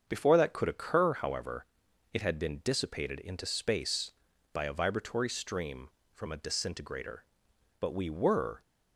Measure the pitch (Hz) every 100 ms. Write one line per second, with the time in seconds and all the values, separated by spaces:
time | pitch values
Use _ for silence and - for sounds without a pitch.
0 | _ 110 139 165 156 - 85 - - 165
1 | 180 135 69 67 62 62 - _ _ _
2 | _ - 95 78 80 73 - 135 - -
3 | 71 67 - 92 - - - 101 - -
4 | - _ _ _ _ 78 73 76 90 104
5 | - 117 120 - - 95 78 64 65 _
6 | _ - 80 78 80 - 95 - 76 67
7 | - 58 _ _ _ _ _ _ 90 85
8 | 87 78 147 208 58 55 _ _ _